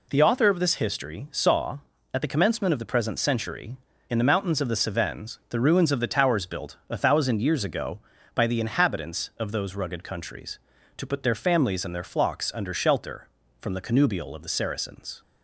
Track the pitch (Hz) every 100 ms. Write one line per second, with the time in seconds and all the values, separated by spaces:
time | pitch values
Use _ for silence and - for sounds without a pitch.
0 | _ 139 151 - 208 175 180 - 107 -
1 | 76 82 147 - 180 98 64 139 _ _
2 | _ 131 147 147 202 226 202 135 113 123
3 | 110 80 - 123 - 62 64 131 _ _
4 | _ 117 123 175 190 151 131 113 - 104
5 | 95 65 110 - _ 117 135 180 160 135
6 | 117 - 135 110 90 82 73 - _ 113
7 | 131 151 131 110 127 156 101 78 67 95
8 | _ _ _ - 117 117 107 135 180 101
9 | 78 85 - _ 107 107 98 98 87 85
10 | - 90 - - - - _ _ _ -
11 | 131 139 127 110 180 170 123 92 90 87
12 | 85 156 113 76 - 110 95 90 156 139
13 | 85 53 - _ _ _ - 92 - 123
14 | 143 92 69 76 80 - 98 69 - -
15 | - - _ _